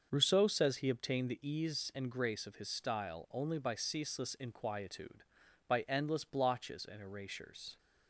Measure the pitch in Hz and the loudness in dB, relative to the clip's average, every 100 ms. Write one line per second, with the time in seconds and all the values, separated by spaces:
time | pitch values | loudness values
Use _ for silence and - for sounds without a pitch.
0 | _ 143 - 190 208 - 143 127 131 123 | _ 4 6 8 6 6 4 4 0 0
1 | - 127 127 117 143 151 160 147 - 135 | 0 0 0 -2 -4 -2 -2 -2 -4 -4
2 | 127 123 120 107 - - 101 - 123 110 | -4 0 0 0 -6 -10 -8 -4 -2 -2
3 | 98 82 - 123 151 160 127 107 - 156 | -2 -6 -6 -4 -2 0 -2 -2 -4 -4
4 | 151 - 123 - 127 - 113 104 98 - | -4 -4 -6 -6 -10 -4 -4 -2 -6 -8
5 | 80 - - _ - _ _ 120 - 135 | -12 -14 -20 _ -20 _ _ 2 2 0
6 | 147 156 - 139 127 123 - - - 104 | 2 0 -2 2 2 2 -6 -10 -10 -10
7 | 98 101 98 - - - - - _ _ | -10 -8 -8 -10 -12 -14 -16 -16 _ _